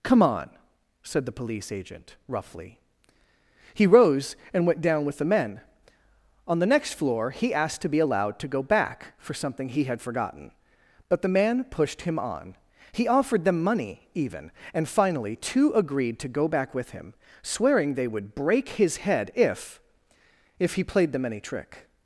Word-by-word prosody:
Come 250 -3 +7
on!" 170 -6 +3 0.5
said - - -2
the - - -6
police 115 -4 -8
agent, 95 -3 -12
roughly. - - -10 0.9
He 210 - +5
rose 150 - +7 0.2
and 175 -2 +2
went 170 -1 +2
down 160 -3 +2
with 145 0 -4
the 150 - -2
men. 160 - +1 0.9
On 170 -1 +1
the 175 - +3
next 295 +7 +3
floor 120 -6 -1
he 235 - -2
asked 155 0 -1
to 185 - -1
be 155 0 +1
allowed 105 -9 0
to 150 - -7
go 135 -1 -3
back 215 +11 0
for - - -10
something 135 -2 -6
he 145 +4 -1
had 120 -3 -5
forgotten, 120 - -6 0.6
but 175 - +1
the 195 - 0
man 210 +7 +3
pushed 155 - -2
him 170 -2 -3
on. 95 0 -8 0.4
He 235 +1 -1
offered 240 -6 +3
them 175 -4 +2
money 205 +6 -2
even, - - -6 0.2
and 160 -3 -2
finally 150 - +1
two 275 - +2
agreed 140 - 0
to - - -7
go 145 +4 0
back 135 -4 -2
with 125 -1 -5
him, 130 - -16 0.3
swearing 245 - +2
they 130 -2 -2
would 105 -2 -8
break 225 - +1
his 200 -8 +2
head 200 +1 -1
if 485 - 0 0.8
if 180 -1 0
he 185 - 0
played 175 -5 +2
them 135 -3 -2
any 110 -4 -6
trick. - - -12
155 Hz, 175 wpm, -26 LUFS, 130-195 Hz, 0.9 s, Come